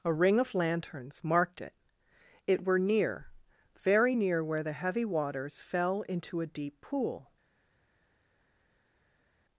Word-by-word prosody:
A 170 -2 +2
ring 185 +7 +5
of 250 -3 -1
lanterns 165 -5 -3
marked 175 +2 +2
it. - - -12 0.7
It 190 -1 +2
were 185 0 +4
near, 205 +3 +1 0.5
very 220 +6 +5
near 185 -8 +2
where 155 0 -2
the 155 - -4
heavy 185 +9 -2
waters 145 -7 -3
fell 185 +3 -1
into 175 -2 -5
a 165 - -3
deep 145 -2 -9
pool. 285 - -4
175 Hz, 125 wpm, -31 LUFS, 155-195 Hz, 0.7 s, ring